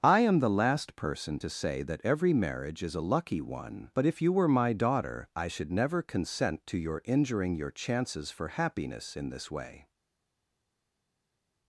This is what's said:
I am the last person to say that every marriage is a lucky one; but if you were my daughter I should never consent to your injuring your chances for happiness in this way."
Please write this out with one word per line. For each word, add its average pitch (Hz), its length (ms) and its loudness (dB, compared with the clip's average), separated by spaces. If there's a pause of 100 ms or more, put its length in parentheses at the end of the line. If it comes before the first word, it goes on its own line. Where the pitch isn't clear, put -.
I 180 180 8
am 202 180 6
the 123 100 4
last 113 460 2
person 73 440 -4
to 82 100 -4
say 69 320 -2
that 76 240 -4
every 156 260 2
marriage 78 500 0
is 82 140 -4
a 80 60 -2
lucky 98 400 -2
one; 110 520 -10
but 135 120 2
if 165 160 0
you 170 100 4
were 185 160 4
my 123 240 4
daughter 101 640 -2
I 85 140 -4
should 82 240 -6
never 147 280 0
consent 87 680 -2
to 95 100 -4
your 80 260 -4
injuring 113 520 0
your 71 160 -6
chances 120 600 -4
for 80 160 -8
happiness 76 680 -6
in 71 100 -6
this 65 240 -10
way." 69 380 -10 (1800)